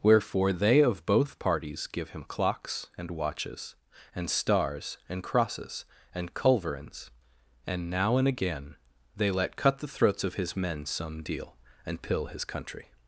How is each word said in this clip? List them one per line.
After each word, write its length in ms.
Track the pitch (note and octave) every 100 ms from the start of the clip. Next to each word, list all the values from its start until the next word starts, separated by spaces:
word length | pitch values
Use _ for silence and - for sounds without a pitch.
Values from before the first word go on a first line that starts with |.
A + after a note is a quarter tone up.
Wherefore 480 | G#2+ A2 - F#2+ F#2+
they 280 | F2+ G#2 C3
of 260 | C#3 F#2+
both 340 | - G#2 C#3 -
parties 480 | F#2+ D#2+ D2+ D2+ -
give 220 | E2+ D#2+
him 140 | D#2+
clocks, 640 | D2+ - F#2+ - - - - -
and 140 | F2
watches, 640 | E2 D2+ D2+ - - - - _ - -
and 140 | F#2 F2+
stars, 680 | - - G2+ D2+ D2 - - -
and 160 | F2+
crosses, 600 | - B2 A2 - - - - - _
and 200 | F2+ F2
culverins, 800 | - C3+ B2 E2 C#2 D#2 - - - _ _ _ _ -
and 220 | F2+ F2
now 280 | F2+ G2+ B2+
and 100 | C3+
again 480 | C3 F#2 D2+ D2 - _ _ _ G2+
they 140 | G2+
let 260 | F#2+ F2 -
cut 220 | C#3 -
the 80 | D3
throats 360 | - A2 G2
of 120 | F#2+
his 200 | - F2+
men 320 | G2 F2+ D#2 D2+
some 360 | - D#2+ D#2+
deal, 340 | D#2 D2 - - - -
and 180 | - E2+
pill 240 | - F2+ D2
his 180 | -
country. 460 | - - - - - _